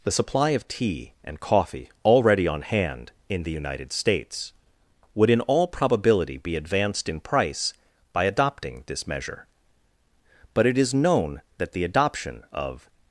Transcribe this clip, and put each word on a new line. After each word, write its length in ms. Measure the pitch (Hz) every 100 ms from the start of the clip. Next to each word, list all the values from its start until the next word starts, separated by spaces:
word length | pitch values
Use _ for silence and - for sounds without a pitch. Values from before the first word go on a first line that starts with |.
The 80 | -
supply 400 | - - 135 151
of 160 | 135 -
tea 460 | - 120 71 58 _
and 160 | - 76
coffee 520 | - 104 - - - _
already 440 | 107 127 113 101 85
on 160 | 76
hand 480 | - 110 85 62 58 _ _
in 140 | 92
the 80 | 82
United 420 | 80 71 67 65
States 580 | - - 90 - - - _ _ _ _ _ _
would 160 | 104 107
in 120 | 117
all 260 | - 147 175
probability 720 | - 135 117 110 104 73 67
be 180 | 87
advanced 520 | 82 78 98 101 98 -
in 120 | 78
price 560 | - 139 90 69 - - _ _ _
by 120 | 87
adopting 600 | 95 104 139 - 69 64 67
this 180 | 71
measure. 400 | - 69 - - - _ _ _ _ _ _ _ _ _ -
But 100 | -
it 120 | 117 127
is 160 | 127
known 480 | 135 165 156 78 71 _ -
that 160 | 85
the 100 | 92
adoption 600 | 87 131 143 - - 58 -
of 400 | - 69 64 _ _ _